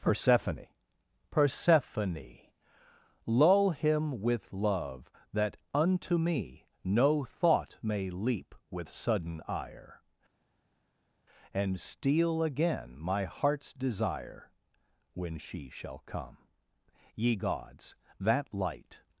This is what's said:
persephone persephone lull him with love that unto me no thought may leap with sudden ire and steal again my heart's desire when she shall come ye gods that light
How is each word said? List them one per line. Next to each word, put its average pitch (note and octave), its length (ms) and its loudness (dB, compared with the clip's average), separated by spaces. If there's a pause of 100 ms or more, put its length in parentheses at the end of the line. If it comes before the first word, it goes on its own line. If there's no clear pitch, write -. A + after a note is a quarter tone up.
persephone G#2+ 640 2 (640)
persephone A2+ 1080 2 (880)
lull F3+ 420 6
him D3+ 500 0
with A#2 320 0
love F2+ 600 -2 (200)
that G#2 260 -2 (180)
unto F3 420 2
me D3+ 480 -2 (180)
no C3+ 400 4
thought B2+ 600 0
may G2+ 260 0
leap F#2+ 460 -4 (160)
with F2 180 -4
sudden E2+ 580 -2
ire C2 540 -8 (1500)
and G2 260 0
steal D#3+ 640 0
again B2+ 560 -2
my F#2 260 0
heart's - 480 0
desire F2+ 760 -4 (640)
when E2 260 -4
she C#2+ 300 -8
shall - 360 -12
come - 320 -8 (800)
ye A#2 200 2
gods D#2+ 600 -6 (240)
that A#2 340 0
light E2+ 480 -6 (180)